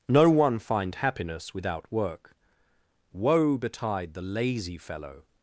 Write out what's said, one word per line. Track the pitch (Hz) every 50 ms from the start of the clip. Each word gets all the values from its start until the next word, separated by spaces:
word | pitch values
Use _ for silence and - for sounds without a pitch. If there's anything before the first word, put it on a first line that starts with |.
| _
No | - 123 143 160 165
one | 160 151 147 135 117 110
find | - - 113 104 95 92 90
happiness | - - 135 - - 90 82 82 82 - - -
without | 95 90 95 85 82 - _
work. | 107 110 104 90 80 - _ - _ _ _ _ _ _ _ _ _ _ _ _ _ _ _ _
Woe | - 92 104 131 160 165 156 151 143
betide | 123 117 113 - - 123 110 104 95 90 82 76
the | 87
lazy | 90 95 98 110 123 127 127 113 95 87 87
fellow! | 78 - - 85 78 73 69 67 69 _ _ _ _